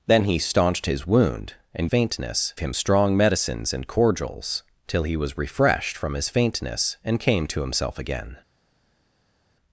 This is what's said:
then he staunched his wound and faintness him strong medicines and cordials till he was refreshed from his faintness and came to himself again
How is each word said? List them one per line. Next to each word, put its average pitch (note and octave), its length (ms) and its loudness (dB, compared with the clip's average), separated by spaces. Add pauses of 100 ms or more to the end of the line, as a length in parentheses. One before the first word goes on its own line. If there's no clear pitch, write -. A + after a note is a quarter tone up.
then A2+ 180 6
he F#2 140 2
staunched F2+ 460 2
his C#2+ 220 -2
wound D2 460 2 (200)
and E2 160 -2
faintness A2 760 -2
him C#2 140 -4
strong G2 440 4
medicines F#2 560 2
and C2 140 -6
cordials - 760 0 (240)
till E2 180 -2
he D#2+ 120 -2
was D2 220 -2
refreshed - 580 0
from C#2+ 180 -4
his C#2+ 140 -2
faintness A2+ 760 -2
and A2+ 160 0
came F#2 260 0
to - 140 -4
himself C2 380 -4
again B1 380 -8 (1400)